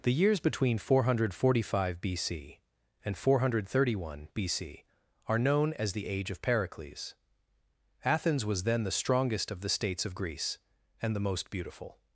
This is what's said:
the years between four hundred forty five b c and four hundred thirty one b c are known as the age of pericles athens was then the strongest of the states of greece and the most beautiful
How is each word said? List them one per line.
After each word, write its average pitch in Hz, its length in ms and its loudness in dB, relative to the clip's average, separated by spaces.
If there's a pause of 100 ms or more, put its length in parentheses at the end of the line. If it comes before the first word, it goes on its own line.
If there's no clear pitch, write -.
the 123 100 4
years 185 260 4
between 123 400 2
four 135 240 4
hundred 113 280 2
forty 127 380 2
five 92 320 0
b 90 140 0
c 73 440 -8 (460)
and 101 100 -2
four 135 220 4
hundred 117 300 0
thirty 113 420 0
one 73 240 -12
b 98 140 -2
c 73 360 -6 (440)
are 113 100 0
known 147 380 2
as 104 180 -2
the 104 140 -4
age 98 240 -2
of 92 100 -6
pericles 90 720 -4 (880)
athens 147 400 2
was 101 200 0
then 113 200 2
the 98 140 -2
strongest 127 540 0
of 92 100 -8
the 98 80 -2
states 95 340 -2
of 92 120 -6
greece 85 420 -6 (460)
and 110 120 0
the 101 120 0
most 95 240 -2
beautiful - 500 -8 (140)